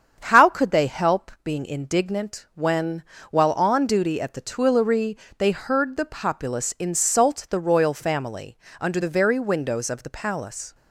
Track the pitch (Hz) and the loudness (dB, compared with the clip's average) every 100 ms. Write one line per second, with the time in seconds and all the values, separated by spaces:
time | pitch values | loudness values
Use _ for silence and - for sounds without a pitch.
0 | _ _ - 226 330 - 240 170 139 - | _ _ 6 8 8 4 0 2 0 0
1 | 170 190 - - - 151 139 143 139 170 | 2 2 -2 -12 -6 -6 -6 -8 -2 -2
2 | 185 202 208 - _ - 160 165 165 165 | 0 -6 -6 -14 _ -4 0 0 -2 -6
3 | _ - - 156 156 - 190 254 262 208 | _ -20 -4 2 2 4 2 2 2 2
4 | 170 156 135 - - - 254 247 220 226 | 0 -2 -6 -10 -12 0 2 2 2 0
5 | 220 214 - - 196 190 - 269 277 262 | -2 -8 -18 -2 -2 -2 -2 -2 0 -4
6 | 302 - 185 156 127 123 - - 180 170 | -6 -4 -6 -4 -6 -4 -6 -6 -6 -2
7 | - 233 254 294 - 185 170 170 156 143 | 0 2 2 0 -6 -4 2 2 2 0
8 | 165 151 127 104 101 _ - - 160 175 | -2 -2 -4 -10 -14 _ -20 -8 -4 -2
9 | 175 175 202 254 226 170 131 117 120 123 | 0 2 2 2 0 -2 0 -4 -4 -8
10 | - - 214 180 104 - - _ _ | -10 -8 -6 -6 -8 -14 -16 _ _